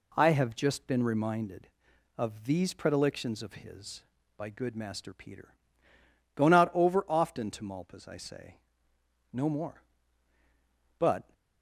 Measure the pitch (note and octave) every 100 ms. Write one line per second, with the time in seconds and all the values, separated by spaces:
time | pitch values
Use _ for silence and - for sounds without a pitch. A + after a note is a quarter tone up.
0 | _ - D#3 C#3+ A#2+ - C#3+ - - B2+
1 | A#2+ A2 A2 A2 G#2 F2 - _ _ _
2 | _ - A#2 A2 A2 E3 F#3 - D#3+ C#3+
3 | C#3+ - B2+ A2 G#2 - - F2+ G2 -
4 | _ _ _ _ G#2 G#2 B2 A2 G#2+ F#2
5 | - F#2+ - G2 - _ _ _ _ _
6 | _ _ _ - D3 F3 F3 F3 F3 F#3+
7 | - D#3+ E3 C3+ G#2+ - G2+ F#2+ F2 F#2+
8 | F#2+ F#2 - F#2 F2+ - _ _ _ _
9 | _ _ _ A#2+ D3+ D3 E3 - _ _
10 | _ _ _ _ _ _ _ _ _ _
11 | E3 F#2 - _ _ _